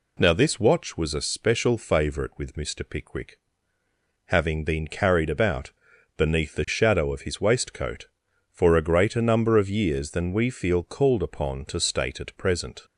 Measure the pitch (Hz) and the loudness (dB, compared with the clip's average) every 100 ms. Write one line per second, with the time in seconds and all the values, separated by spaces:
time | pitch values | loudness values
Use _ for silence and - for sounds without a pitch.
0 | _ - 90 85 151 - 104 165 - - | _ 2 4 4 2 2 2 2 -2 -4
1 | 78 73 - - 107 117 123 113 - 82 | -4 -4 -6 -2 0 2 0 0 0 0
2 | 76 73 67 - 69 - 71 - - - | 0 -2 -8 -8 -10 -8 -8 -8 -8 -10
3 | - - - - _ _ _ _ _ _ | -10 -12 -12 -20 _ _ _ _ _ _
4 | _ _ _ 87 78 78 78 80 78 - | _ _ _ 0 2 -2 -2 -2 -4 0
5 | 98 87 80 73 107 65 - _ _ _ | 2 2 2 0 0 -2 -10 _ _ _
6 | _ - 78 80 82 - - - 113 92 | _ 0 2 2 -2 -4 -4 2 2 2
7 | 73 69 69 - 98 127 - - 62 - | 0 -4 -8 -2 0 0 -2 -6 -8 -8
8 | - _ _ _ _ - 87 82 80 85 | -18 _ _ _ _ 2 4 4 4 2
9 | 104 120 113 113 113 110 98 104 95 69 | 2 2 2 2 4 4 2 0 0 0
10 | 76 87 87 98 123 - 90 87 - - | -2 -4 -2 0 -2 -2 0 0 -2 0
11 | 139 120 80 - 73 67 - 85 - - | 2 2 -2 -4 -6 -6 -8 -4 -4 -2
12 | 65 - 71 - 95 90 62 - _ | -4 -6 -14 -4 -2 -2 -4 -14 _